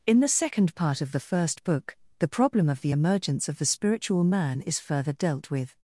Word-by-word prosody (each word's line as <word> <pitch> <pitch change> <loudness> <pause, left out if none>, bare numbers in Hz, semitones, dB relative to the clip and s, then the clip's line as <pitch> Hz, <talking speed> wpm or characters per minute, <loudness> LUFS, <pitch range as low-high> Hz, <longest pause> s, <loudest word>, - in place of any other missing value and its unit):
In 225 +2 +7
the 275 - +5
second 235 - +2
part 150 -6 -1
of 140 -3 -4
the 140 - -2
first 160 -1 -2
book, 160 -7 -2 0.2
the 170 - +1
problem 235 - +2
of 140 -2 -3
the 145 -1 0
emergence 160 +1 +1
of 150 - -5
the 150 - -4
spiritual 205 +3 +1
man 175 -8 +1
is 165 -4 -2
further 145 -1 -3
dealt 145 -2 -3
with. 135 -2 -5
160 Hz, 210 wpm, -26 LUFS, 140-195 Hz, 0.2 s, In